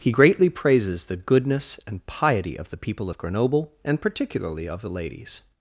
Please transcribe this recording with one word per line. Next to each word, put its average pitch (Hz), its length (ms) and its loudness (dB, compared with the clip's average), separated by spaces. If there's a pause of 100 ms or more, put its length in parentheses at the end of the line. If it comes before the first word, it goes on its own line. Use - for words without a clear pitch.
He 127 100 2
greatly 165 400 6
praises 107 580 2
the 92 100 -4
goodness 131 680 0
and 95 220 -10
piety 101 500 0
of - 140 -12
the - 60 -10
people 98 340 -6
of 82 80 -8
Grenoble 127 560 -2 (100)
and 151 160 -2
particularly 85 680 -6
of 90 140 -8
the 98 80 -8
ladies. 90 500 -10 (200)